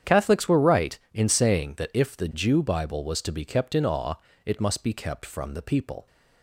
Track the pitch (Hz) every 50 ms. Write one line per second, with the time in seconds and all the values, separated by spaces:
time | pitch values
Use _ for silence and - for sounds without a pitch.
0 | _ - 180 202 202 - 208 - - - 175 151 135 165 165 101 80 71 - -
1 | _ _ - 107 110 107 - - 123 113 101 82 73 73 71 - 80 - - 117
2 | 139 - - - 92 82 76 78 90 113 139 165 156 123 87 80 80 73 80 76
3 | 71 73 80 - - 101 78 78 73 - - 123 131 _ - 156 151 110 78 69
4 | 60 67 - _ _ _ _ _ _ - 104 - 104 101 - - - 120 110 -
5 | - - 71 - - - - - 69 69 69 76 - - - 139 135 - - -
6 | - _ _ _ _ _ _ _